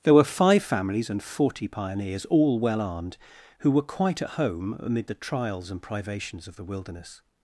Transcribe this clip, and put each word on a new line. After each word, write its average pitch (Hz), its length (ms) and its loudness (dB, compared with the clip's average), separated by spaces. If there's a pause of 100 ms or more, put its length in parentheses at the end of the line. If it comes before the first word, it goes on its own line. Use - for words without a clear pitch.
There 156 100 8
were 147 100 12
five 190 400 4
families 101 460 -2
and 104 120 -4
forty - 460 -2
pioneers, 98 580 -6
all 151 340 4
well 110 220 0
armed, 87 360 -6 (420)
who 147 100 2
were 139 140 4
quite - 380 -2
at - 100 -6
home 98 480 -4
amid 117 300 -4
the 110 60 -8
trials 101 560 -6
and 92 120 -8
privations 104 680 -8
of 87 80 -18
the 98 80 -14
wilderness. 92 580 -12 (220)